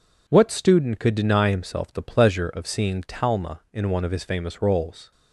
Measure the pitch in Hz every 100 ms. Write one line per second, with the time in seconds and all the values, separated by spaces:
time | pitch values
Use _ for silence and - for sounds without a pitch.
0 | _ _ _ 165 220 - - 180 131 107
1 | 120 107 107 104 104 95 - 87 90 -
2 | - - 113 92 85 90 - - 101 95
3 | - - 123 110 82 80 _ 110 101 90
4 | 87 90 - 92 85 - 101 92 82 -
5 | - _ _